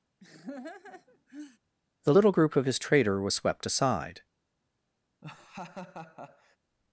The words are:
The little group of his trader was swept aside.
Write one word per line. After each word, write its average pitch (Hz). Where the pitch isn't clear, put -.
The 147
little 202
group 160
of 135
his 131
trader 104
was 98
swept -
aside. 101